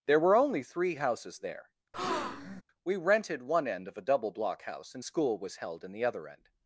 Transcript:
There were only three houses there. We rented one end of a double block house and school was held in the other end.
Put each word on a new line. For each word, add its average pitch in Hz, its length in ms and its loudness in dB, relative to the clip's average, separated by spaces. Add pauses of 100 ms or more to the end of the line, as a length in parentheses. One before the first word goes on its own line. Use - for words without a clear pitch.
There 147 120 6
were 185 160 8
only 233 280 4
three 175 340 -2
houses 123 460 -4
there. 87 320 -8 (1120)
We 185 100 0
rented 180 480 2
one 147 240 2
end 92 220 -4
of 92 80 -12
a 107 40 -8
double 110 300 2
block 98 320 -4
house 80 320 -10
and 127 100 -10
school 127 360 0
was 92 180 -8
held 82 260 -8
in 92 80 -12
the 107 140 -4
other 98 240 -4
end. 71 200 -20 (160)